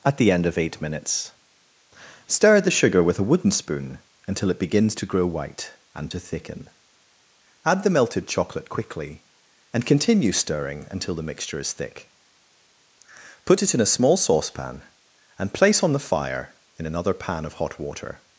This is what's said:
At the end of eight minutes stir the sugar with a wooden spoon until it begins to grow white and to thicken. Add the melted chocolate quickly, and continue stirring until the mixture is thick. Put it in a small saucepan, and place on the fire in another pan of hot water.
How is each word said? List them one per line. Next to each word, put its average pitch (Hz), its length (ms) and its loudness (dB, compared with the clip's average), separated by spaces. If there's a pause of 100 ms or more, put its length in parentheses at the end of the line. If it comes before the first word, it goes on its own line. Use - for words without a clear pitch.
At 143 140 2
the 104 140 6
end 87 140 2
of 85 120 0
eight 82 240 -2
minutes - 520 -6 (920)
stir 208 340 6
the 185 120 2
sugar 92 320 4
with 87 160 2
a 98 80 0
wooden 135 240 2
spoon 69 480 -6 (280)
until 98 220 -2
it 90 120 -2
begins 104 360 2
to 101 100 -8
grow 92 200 0
white 80 480 -8 (200)
and 76 160 -10
to 90 100 -8
thicken. - 500 -12 (960)
Add 190 200 2
the 208 60 4
melted 120 380 2
chocolate - 420 -4
quickly, 78 560 -8 (480)
and 120 140 -2
continue 147 460 2
stirring 73 580 -4
until 92 240 -6
the 78 160 -6
mixture - 300 -10
is 69 120 -6
thick. - 400 -12 (1300)
Put 190 160 4
it 202 140 0
in 127 60 2
a 104 100 2
small 139 260 4
saucepan, 69 640 -2 (560)
and 98 160 -6
place 208 300 4
on 165 100 2
the 139 60 0
fire 65 560 -6 (240)
in 82 80 -8
another 87 260 -2
pan 82 320 -6
of 76 100 -12
hot - 240 -8
water. - 460 -10 (140)